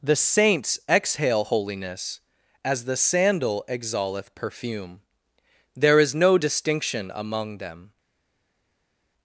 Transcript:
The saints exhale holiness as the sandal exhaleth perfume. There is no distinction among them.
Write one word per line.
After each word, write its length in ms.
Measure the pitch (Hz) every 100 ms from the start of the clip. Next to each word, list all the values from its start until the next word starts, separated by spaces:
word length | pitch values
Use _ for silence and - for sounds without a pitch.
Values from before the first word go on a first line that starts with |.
The 120 | 135
saints 640 | 151 - - 214 170 - - -
exhale 540 | 185 - - 143 110
holiness 800 | 107 110 101 98 95 90 - - _ _ _ _
as 200 | 131 131
the 120 | 120 131
sandal 680 | - 180 190 190 123 101 -
exhaleth 640 | 123 113 110 98 98 - -
perfume. 640 | 110 - 120 107 92 90 _ _ _ _ _ _ _
There 240 | - 147 151
is 160 | 147
no 240 | 143 185 185
distinction 760 | 147 - 151 156 - 117 95
among 440 | - 107 110 107 104
them. 340 | 92 82 92 _ _ _ _ _ _ _ _ _ _ _ _ _